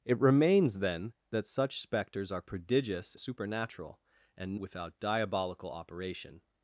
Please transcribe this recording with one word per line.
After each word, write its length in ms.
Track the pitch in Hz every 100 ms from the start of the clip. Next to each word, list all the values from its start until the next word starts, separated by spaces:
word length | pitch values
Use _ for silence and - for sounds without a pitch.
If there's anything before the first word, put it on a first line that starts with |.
It 160 | - 123
remains 600 | 131 139 160 196 156 95
then 340 | 95 85 110 _ _
that 160 | 110
such 340 | - - 135 -
Spectres 520 | - 110 98 101 95
are 100 | 92
Prodigious 720 | - 95 87 127 123 90 - -
Supernatural, 800 | - 123 101 110 113 - 78 - _ _ _ -
and 200 | 92 101
without 400 | 95 92 85 _
Diabolical 720 | 104 110 107 98 92 87 90
Operation. 720 | 82 82 87 92 90 82 78 _ _